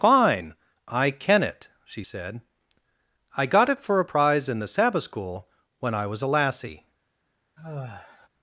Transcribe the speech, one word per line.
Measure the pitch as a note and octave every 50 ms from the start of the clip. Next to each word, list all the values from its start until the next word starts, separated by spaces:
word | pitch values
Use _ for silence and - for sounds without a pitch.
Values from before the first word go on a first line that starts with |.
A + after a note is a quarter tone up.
"Fine | - A3 C4 C4 A#3 F#3 A#2 F#2 E2+ D#2 - _ _ _ _ _ _
I | - A#2+ B2 C3+ C#3+
ken | C#3 - - - G3+ G#3 D3+
it," | F2 - _ - _ _ _ _
she | - - A2+
said. | F#2+ - - G2 F2 F#2 A2 A#2+ _ _ _ _ _ _ _ _ _ _ _ _ _ _ _ _ _ _ -
"I | - C3+
got | B2+ F#3 G3+ A#3+ C#4
it | C4+ -
for | - - G3+
a | F#3+ F3
prize | - - D3 D3 D3 D3 D3 C3+ C3
in | A#2+
the | A2 G#2+
Sabbath | G2 - - A3 A#3+ G3+ E3 -
School | - - A2+ G2 F#2 F2+ F#2+ - _ _ _ _ _ _
when | _ - A#2+ A2
I | G#2 G#2
was | G2+ G#2+ G#2+ C#3
a |
lassie." | C3+ C#3+ D3+ C#3+ C3+ C3 - - - D#2 - _ _ _ _ _ _ _ _ _ _ _ _ _ _ _ D3+ D#3+ D#3+ D#3 C#3+ C3 A#2+ G#2+ - - - - _ _ _ _ _